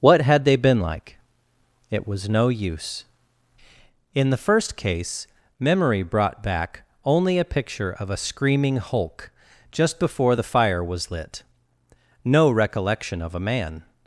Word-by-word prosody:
What 175 -2 +9
had 145 0 +5
they 140 -1 +7
been 130 -2 +4
like? 85 -4 -7 0.7
It - - -3
was 100 -1 -6
no 110 +3 +3
use. 100 -10 -4 1.1
In 135 -1 +3
the 130 - -1
first 215 +1 +2
case, 90 -3 -4 0.3
memory 140 - +2
brought 100 +4 -1
back 95 -6 -4 0.2
only 180 +6 +3
a 175 - +2
picture 105 - -4
of 100 - -7
a 100 - -4
screaming 140 -1 +1
hulk 105 -5 -5 0.4
just 165 +1 0
before 135 -7 +2
the 115 -2 -2
fire 100 -8 +3
was 85 0 -5
lit. 80 -3 -10 0.8
No 150 +5 +6
recollection 105 -5 -1
of 85 - -9
a 85 - -6
man. 95 -7 -3
115 Hz, 145 wpm, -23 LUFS, 95-140 Hz, 1.1 s, What